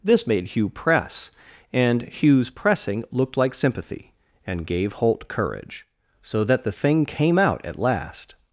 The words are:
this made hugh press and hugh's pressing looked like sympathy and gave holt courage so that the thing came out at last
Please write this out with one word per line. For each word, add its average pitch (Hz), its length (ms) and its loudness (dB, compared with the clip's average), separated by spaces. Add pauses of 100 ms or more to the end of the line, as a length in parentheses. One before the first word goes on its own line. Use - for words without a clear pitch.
this 214 220 4
made 98 220 0
hugh 107 220 -2
press - 600 -2 (420)
and 120 400 2
hugh's 135 380 4
pressing 113 640 -2
looked 131 260 -2
like 131 160 2
sympathy - 600 -4 (340)
and 87 180 -4
gave 92 280 -2
holt - 340 0
courage - 640 -8 (340)
so 107 220 -2
that 123 180 2
the 107 80 -2
thing 147 340 2
came 170 320 2
out 175 280 2
at 80 160 -8
last 98 560 -4 (160)